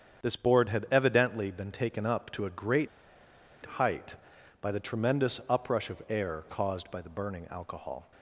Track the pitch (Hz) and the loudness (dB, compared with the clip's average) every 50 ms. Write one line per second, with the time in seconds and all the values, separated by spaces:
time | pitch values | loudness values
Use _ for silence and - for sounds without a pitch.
0 | _ - - - - 120 - - - 123 123 123 120 98 104 107 104 - 131 135 | _ -20 -18 -4 -4 -4 -4 2 4 6 6 6 6 4 0 -2 0 4 4 6
1 | 131 131 113 120 127 120 98 113 101 98 90 90 95 101 - - 127 117 - 107 | 6 8 6 6 6 6 2 -2 -4 -4 -4 -6 -8 -8 -4 -2 -2 -2 -2 -2
2 | 104 113 117 104 - - - - 104 95 87 92 101 107 123 151 151 - - - | 0 0 0 0 -2 -6 -6 -4 -4 -6 -6 -6 -2 0 2 2 0 -2 -8 -20
3 | - - - - - - - - - - - - - - - - 131 113 85 65 | -20 -20 -20 -20 -20 -20 -20 -20 -20 -20 -20 -20 -16 -14 -2 0 2 2 2 -2
4 | - - - - - - - - - - _ _ - 104 101 101 - - - 113 | -8 -14 -16 -18 -18 -20 -20 -20 -20 -20 _ _ -4 -2 -2 -2 -4 -4 -2 0
5 | 110 123 135 143 131 123 - - - - 123 123 - - 127 107 - - 95 - | 2 2 2 2 2 0 0 -4 -2 0 0 0 0 0 -2 -2 -2 -4 -10 -12
6 | - - 110 107 98 90 80 78 82 - - - 101 98 95 90 - - - 92 | -6 -4 -2 -2 -2 -2 -4 -6 -8 -10 -4 -2 -2 -2 -2 -4 -6 -8 -10 -10
7 | 82 82 80 101 101 101 95 85 85 - - 90 87 - - 80 - - 64 64 | -10 -10 -8 -6 -6 -6 -6 -8 -10 -10 -10 -10 -10 -10 -12 -10 -8 -8 -10 -10
8 | - - - - | -10 -18 -20 -20